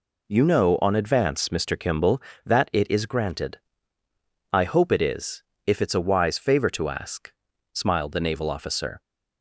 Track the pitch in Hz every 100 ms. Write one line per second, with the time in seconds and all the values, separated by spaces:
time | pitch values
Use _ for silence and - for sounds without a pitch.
0 | _ _ _ 104 156 156 90 87 98 107
1 | 104 131 90 73 - 82 - 82 87 78
2 | 87 131 - - - 117 - 104 101 104
3 | 107 127 101 82 67 - _ _ _ _
4 | _ _ _ _ _ 95 90 160 175 87
5 | 76 - - - _ _ - 104 98 95
6 | 87 95 85 - - 139 113 - 76 69
7 | - - - _ _ _ _ - 101 87
8 | 76 85 82 76 78 69 73 - 67 -
9 | _ _ _ _